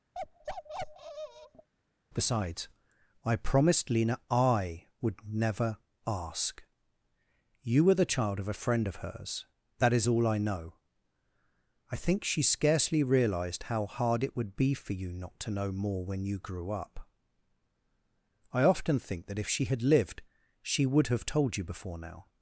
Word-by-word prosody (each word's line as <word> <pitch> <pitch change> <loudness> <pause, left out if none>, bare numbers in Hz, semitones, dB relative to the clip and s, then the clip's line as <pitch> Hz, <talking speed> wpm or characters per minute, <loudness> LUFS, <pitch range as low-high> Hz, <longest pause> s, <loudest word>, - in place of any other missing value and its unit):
Besides, 105 -9 -1 0.6
I 115 0 +2
promised 145 +8 +4
Lena 115 +1 +1
I 115 -9 +2
would 110 -6 -2
never 110 0 -1 0.3
ask. 90 -7 -3 1.0
You 135 +8 +4
were 190 0 +8
the 185 -1 +4
child 105 -10 0
of 100 +1 -5
a - - -1
friend 120 -1 0
of 90 -4 -6
hers. - - -7 0.3
That 120 0 +5
is 120 -2 +3
all 115 -1 +3
I 110 -1 +1
know. 95 -6 -4 1.2
I - - -4
think 185 +4 -1
she 150 - +1
scarcely 155 +1 +4
realized 100 -10 +1
how 110 -3 -2
hard 115 +2 0
it 135 - -2
would 105 -5 -5
be 135 +1 +3
for 100 - -8
you 95 -2 -6
not 90 0 -12
to 110 - -5
know 100 -1 -3
more 95 -1 -3
when 95 0 -5
you 100 0 -3
grew 90 +1 -8
up. 105 -4 -8 1.4
I 125 - +1
often 165 -5 +4
think 95 -5 -9
that 100 +1 -7
if 100 -4 -4
she 135 - +2
had 130 -3 -2
lived 135 - +3 0.4
she 140 - +1
would 140 0 +4
have 120 -1 -1
told 145 -7 +1
you 100 - -4
before 90 0 -10
now." 80 0 -14
110 Hz, 155 wpm, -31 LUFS, 95-130 Hz, 1.4 s, were